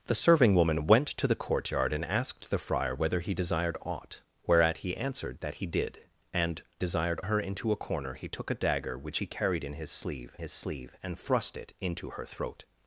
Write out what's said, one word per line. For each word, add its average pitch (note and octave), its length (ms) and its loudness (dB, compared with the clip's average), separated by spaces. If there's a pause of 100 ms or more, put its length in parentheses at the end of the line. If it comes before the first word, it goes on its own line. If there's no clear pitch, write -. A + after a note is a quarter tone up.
The A#2+ 80 2
serving C3+ 400 8
woman D#2 320 4
went B2 220 8
to - 180 -2
the A2+ 80 4
courtyard C#2 580 0
and D2+ 100 -2
asked G2+ 460 -4
the G2 80 0
friar C2 380 -2
whether E2 240 0
he F2+ 160 -2
desired E2+ 480 0
aught, - 380 -8 (260)
whereat E2 300 6
he F#2 200 -4
answered A2 440 -6
that D2+ 140 -4
he - 120 -6
did, E2 320 -2 (340)
and, E2+ 300 -2 (160)
desired F2 440 0
her G#2 180 0
into G2 320 -2
a G#2 40 2
corner, C#2 380 -4
he - 140 -10
took - 220 -8
a A#2+ 80 -2
dagger C#2 400 0
which D2 200 -6
he - 80 -2
carried F2+ 380 -2
in C#2+ 100 -6
his D2+ 180 -4
sleeve B1+ 460 -4
his E2 180 -4
sleeve, C#2 500 -6
and F2+ 160 -6
thrust - 380 -2
it - 240 -12
into E2+ 300 -4
her - 160 -8
throat. - 380 -8 (240)